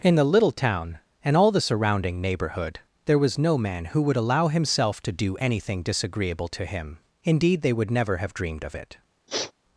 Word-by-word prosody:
In 180 -2 +6
the 150 - +6
little 205 +6 +5
town 95 - -2 0.3
and 145 +2 +3
all 205 +4 +7
the 185 -5 +2
surrounding 105 - 0
neighborhood 95 0 -4 0.3
there 150 -1 +5
was 140 -4 +2
no 155 0 +2
man 90 -6 -4
who 155 - 0
would 145 -1 +2
allow 125 +8 +2
himself 145 -10 +1
to - - -4
do 95 -5 -3
anything 110 -7 -2
disagreeable 85 -2 -3
to 95 - -7
him; 80 -5 -9 0.2
indeed, 170 +1 +3
they 135 -5 +2
would 115 0 -2
never 115 -6 0
have 95 0 -6
dreamed 80 -4 -6
of - - -9
it. - - -15
115 Hz, 190 wpm, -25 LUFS, 95-150 Hz, 0.3 s, all